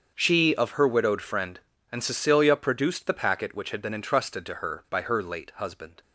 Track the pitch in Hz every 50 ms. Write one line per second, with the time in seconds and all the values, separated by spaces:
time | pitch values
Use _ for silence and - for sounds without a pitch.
0 | _ _ _ - - - 175 170 165 160 147 - 120 117 - - 143 131 117 117
1 | 107 107 104 101 - - - 101 95 90 90 - _ _ _ _ _ _ - 120
2 | 117 - 120 - - 151 147 147 151 147 147 143 - 139 123 113 139 175 180 -
3 | - - - - - 104 95 - 107 98 - 101 95 - - 104 104 104 110 107
4 | 104 - - 131 - - - 98 85 - 87 - - 82 78 78 _ _ - 92
5 | 90 - 117 110 95 87 87 85 - - _ - 101 92 - _ - 80 85 -
6 | _ _